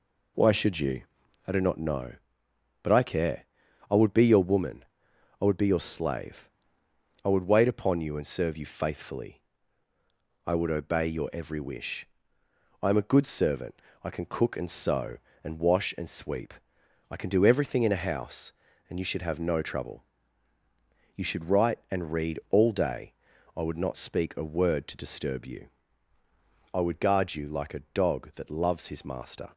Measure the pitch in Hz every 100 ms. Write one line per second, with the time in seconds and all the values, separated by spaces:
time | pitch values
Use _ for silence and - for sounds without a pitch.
0 | _ _ _ - 110 104 107 85 69 64
1 | - _ _ _ - 95 92 - 78 69
2 | 62 - _ _ _ _ _ _ - 110
3 | 127 80 82 62 _ _ _ _ - 104
4 | 110 113 117 104 90 98 78 53 _ _
5 | _ _ _ _ 101 92 101 87 - -
6 | 80 60 50 - - _ _ _ _ _
7 | _ _ 101 98 90 107 120 - 98 87
8 | 78 76 71 - 85 78 73 - 78 76
9 | - 67 53 - _ _ _ _ _ _
10 | _ _ _ _ - 85 82 78 71 82
11 | 82 80 71 85 80 78 69 60 - -
12 | - _ _ _ _ _ _ _ 98 104
13 | 101 139 139 - 82 67 58 - _ _
14 | 85 - 85 - 117 - 87 - - 69
15 | 58 57 _ _ 80 80 82 90 - -
16 | 85 - - 67 53 - _ _ _ _
17 | _ - 90 92 101 127 147 127 113 95
18 | 98 71 58 - - _ _ _ _ 87
19 | 92 92 87 76 85 82 78 71 60 53
20 | _ _ _ _ _ _ _ _ _ _
21 | _ - 92 87 82 98 117 - _ 92
22 | 80 80 82 80 _ 101 117 95 71 58
23 | 53 _ _ _ _ - 82 82 90 -
24 | - 92 82 - 78 80 90 73 - -
25 | - - 73 65 64 52 - _ _ _
26 | _ _ _ _ _ _ _ 92 87 82
27 | 98 98 95 76 73 76 73 71 - -
28 | 90 67 76 - - 78 87 87 - 73
29 | 71 64 60 - -